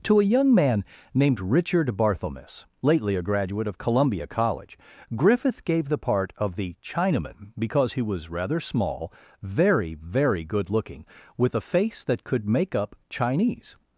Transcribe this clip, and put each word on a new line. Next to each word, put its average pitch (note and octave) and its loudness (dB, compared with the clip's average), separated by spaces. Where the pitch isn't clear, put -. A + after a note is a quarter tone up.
To G#3 4
a G#3 4
young B3+ 4
man B2+ 4
named C3+ 4
Richard B2+ 0
Barthelmess, F#2 -4
lately A#2+ 2
a F2+ 0
graduate G2+ -2
of G2+ -6
Columbia A#2 0
College, - -4
Griffith A3+ 2
gave E3 0
the C#3+ 0
part G2 0
of G2 -2
the F2+ -4
"Chinaman," D3 -4
because A#2 0
he C3 -2
was F#2+ -4
rather F#2 -2
small, G2 -4
very G#2 2
very F2 0
good G2 -2
looking, G2+ -4
with B2 2
a A2 0
face G#3 -2
that B2 -2
could A2+ -4
make C3 0
up G#2 -4
"Chinese." C#3 -2